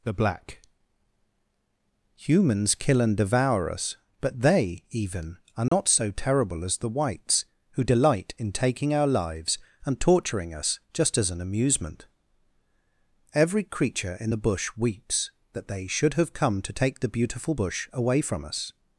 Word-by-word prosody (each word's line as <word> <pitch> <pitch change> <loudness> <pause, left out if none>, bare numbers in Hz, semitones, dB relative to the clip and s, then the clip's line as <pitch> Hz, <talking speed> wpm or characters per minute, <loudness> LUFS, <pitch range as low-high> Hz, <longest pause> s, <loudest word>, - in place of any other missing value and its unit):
The - - -4
black - - -3 1.5
Humans 120 - +3
kill 135 -3 +2
and 110 -3 +2
devour 125 +5 +2
us; - - -4 0.2
but 130 -3 -4
they, 95 - +3
even, 90 -7 -6 0.2
are 115 - -2
not 180 +9 +2
so 115 -4 +6
terrible 100 - -1
as 90 0 +1
the 120 - -5
Whites, 145 +4 +1 0.3
who 130 - 0
delight 125 -5 +3
in 110 -4 -4
taking 130 +8 0
our 145 0 +3
lives, 80 - 0 0.3
and 135 -4 -2
torturing 110 - +2
us 75 -1 0
just 155 -5 +2
as 105 -6 +2
an 90 -1 -8
amusement. 95 - -1 1.3
Every 170 +8 +3
creature 120 - -3
in 110 0 -3
the 115 - 0
bush 105 -3 -1
weeps 115 -3 -1 0.2
that - - -10
they 95 -2 -8
should 150 +9 +2
have 170 -1 0
come 100 -2 0
to - - -8
take 130 0 -1
the 130 - -2
beautiful 120 +7 -2
bush 95 - -3
away 125 +3 +1
from 105 - -4
us." 75 - -5
115 Hz, 155 wpm, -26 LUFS, 95-140 Hz, 1.5 s, so